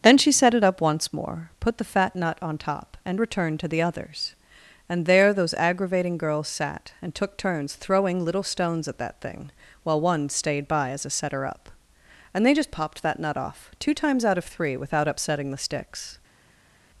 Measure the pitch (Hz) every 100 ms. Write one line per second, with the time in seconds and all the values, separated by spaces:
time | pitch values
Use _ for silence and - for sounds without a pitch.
0 | 220 269 302 269 247 233 196 185 160 156
1 | - 151 175 165 165 - 226 233 214 202
2 | 190 180 165 - 170 156 - 147 - -
3 | 185 190 226 - 165 156 160 160 170 -
4 | - 151 - _ _ - - - - 175
5 | 165 185 202 196 170 - 170 180 190 185
6 | 180 170 156 151 151 - 143 - - -
7 | 180 - 196 - 190 165 143 - - 190
8 | 196 180 165 190 - - 175 165 151 -
9 | 120 - 123 - 143 _ - - 170 156
10 | 170 165 143 - 156 143 143 156 131 139
11 | 143 - 147 135 135 - - - _ _
12 | _ - - 185 240 294 - - 156 -
13 | 160 - 156 139 131 - - - - 302
14 | 302 262 226 180 - - 156 131 143 156
15 | 151 139 - 147 139 135 - 143 - -
16 | - - _ _ _ _ _ _ _ _